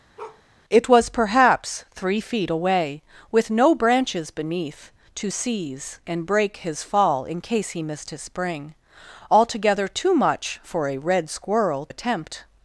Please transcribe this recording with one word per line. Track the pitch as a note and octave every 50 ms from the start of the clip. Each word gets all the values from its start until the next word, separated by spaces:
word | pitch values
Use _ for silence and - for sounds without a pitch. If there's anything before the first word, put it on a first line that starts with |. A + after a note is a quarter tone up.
| _ _ _ - A4 A4 - _ _ _ _ _ _ _
It | G3 A#3 A#3 -
was | B3 A#3 A3+ -
perhaps | - B3+ A3+ G3 G#3 C4 B3+ A#3 E3 - - - - - - _ _
three | - G3 F#3 G3 A3
feet | - - - A3+ F3 D#3
away, | E3 D#3+ F3 F#3 F#3+ F3+ E3 C#3+ C#3+ D#3 _ _ - - - _
with | - A3+ A3 -
no | A3 A3+ B3+ D#4+ D#4+
branches | A#3 A#3 A#3 B3 C4 C4 - - F3+ D#3 -
beneath | _ - D3+ D#3 E3+ F3+ E3 C#3 - - - - _ _ _ _ _
to | - A3 G3
seize | - - - B3+ A#3 G#3 E3+ C#3 C3 C#3 - - - - _
and | - E3+ E3+ E3
break | E3 G3+ G#3+ G#3+ G3+ -
his | - - F3 D3+ -
fall | - - - G3+ G3+ F3 C#3+ C3 B2+
in | - E3 F3
case | - - A#3 A3 F#3 -
he | - F3
missed | D#3 D3+ D3+ D3 - -
his | E3 D3
spring, | - - _ - F3+ F3+ E3+ C#3+ C#3+ D3+ D#3 _ _ _ _ - - - - - - -
altogether | - G#3 A#3 A3+ - A3 F#3+ G#3 G3+ G3+ G3
too | F#3+ _ - - F#4 F#4+
much | C#4+ G3+ D#3+ C#3 - - - - -
for | _ - - E3+ D3 C#3
a | C#3 C3+
red | C#3+ E3+ F#3 F3+ D#3+ D#3
squirrel | - - - G3 G3+ A#3 G#3+ F3+ C#3+ C3+ D3+
attempt. | _ - - - A#3+ A#3 E3+ D#3 - - - - _ _ _